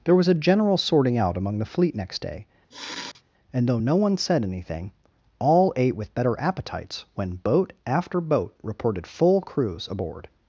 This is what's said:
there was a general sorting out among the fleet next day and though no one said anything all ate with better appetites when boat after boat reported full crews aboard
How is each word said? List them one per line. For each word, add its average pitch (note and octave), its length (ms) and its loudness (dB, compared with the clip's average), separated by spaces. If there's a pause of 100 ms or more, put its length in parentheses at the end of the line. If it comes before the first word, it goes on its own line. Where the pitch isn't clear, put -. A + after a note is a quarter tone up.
there E3+ 120 6
was F3+ 120 4
a F#3 60 4
general F#3+ 440 4
sorting C3 400 2
out F#2 200 0
among G2+ 220 -2
the A2+ 60 -2
fleet F3 300 0
next G2 280 -8
day F#2 240 -10 (1040)
and B2 140 2
though A#2+ 140 2
no C3 160 2
one G3+ 220 2
said D#3 260 0
anything F#2 480 -6 (480)
all E3+ 360 4
ate B2+ 200 2
with G#2+ 180 -8
better B2 260 0
appetites - 680 -8 (100)
when F#2 220 -4
boat B2+ 360 -2 (140)
after E3+ 340 -4
boat D3 400 -2
reported G#2+ 460 -4
full F#3 340 2
crews G#2 480 -4
aboard F#2 380 -8 (200)